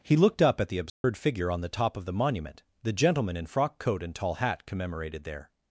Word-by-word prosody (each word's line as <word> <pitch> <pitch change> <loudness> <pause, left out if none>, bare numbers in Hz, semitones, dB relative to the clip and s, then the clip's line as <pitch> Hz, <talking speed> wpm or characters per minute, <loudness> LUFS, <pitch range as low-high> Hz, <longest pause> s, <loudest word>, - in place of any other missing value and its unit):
He 150 - +5
looked 195 +4 +6
up 155 - +6
at 105 - 0
the 90 - -3
absurd 90 +9 -2
figure 90 -12 0
on 90 0 -2
the 85 - -5
top 115 -1 0
of 100 -3 -9
the 90 - -5
monument, 90 - -2 0.2
the 110 -1 -1
gentleman 110 - +3
in 85 - -6
frock 140 - 0
coat 115 -8 -1
and 85 -1 -8
tall - - -2
hat - - -2
commemorated 80 -5 -6
there. 75 -3 -10
95 Hz, 240 wpm, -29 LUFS, 85-130 Hz, 0.2 s, looked